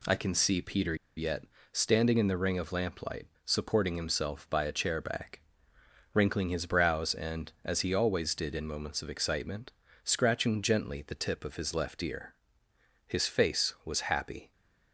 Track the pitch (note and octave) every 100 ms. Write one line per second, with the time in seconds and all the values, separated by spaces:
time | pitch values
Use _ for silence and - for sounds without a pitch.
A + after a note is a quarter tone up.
0 | - F#2+ F#2+ F2 - F2+ - G2 F2+ D#2+
1 | _ - D#2+ D2+ - - - - - A2+
2 | A#2+ A#2 G2+ F#2 F#2+ F2+ E2+ F2+ F2+ -
3 | - - - _ - - - G#2+ F#2 E2+
4 | E2 - D2+ C#2+ - D2+ D2+ - F#2 D#2+
5 | - - - - _ _ _ _ - -
6 | _ G#2+ G2+ G#2 F#2 F2 F2 F2+ E2+ D#2+
7 | D#2+ - D#2+ D#2+ D#2+ _ - F2 F#2 F#2+
8 | A2+ F#2 D#2+ - D#2 D2+ D#2 D2+ D2+ -
9 | D2 D2 - D2+ D2 G2+ B2+ _ _ -
10 | - - A#2+ A#2 A#2+ G#2+ G2+ G#2+ C2 C#2+
11 | - - - E2 D2+ - D#2 D#2+ C#2 -
12 | D#2+ C2 - _ _ _ _ _ _ _
13 | _ A2+ - - F#2+ - - - - D2+
14 | - D2 - - - _ _ _ _